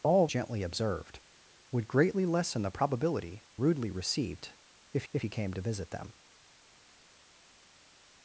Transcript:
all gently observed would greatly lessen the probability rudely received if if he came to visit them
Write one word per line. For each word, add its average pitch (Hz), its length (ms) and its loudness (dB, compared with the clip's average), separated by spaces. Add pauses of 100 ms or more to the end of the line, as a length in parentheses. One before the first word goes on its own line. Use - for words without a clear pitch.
all 170 240 6
gently 120 380 -2
observed 87 560 -2 (520)
would 120 160 0
greatly 185 380 4
lessen 170 380 0
the 98 80 0
probability 131 720 0 (160)
rudely 127 320 2
received 92 600 -4 (380)
if - 200 -2
if 135 140 -2
he 110 80 -2
came 98 240 -2
to 92 80 -4
visit 107 300 -4
them - 220 -10 (2000)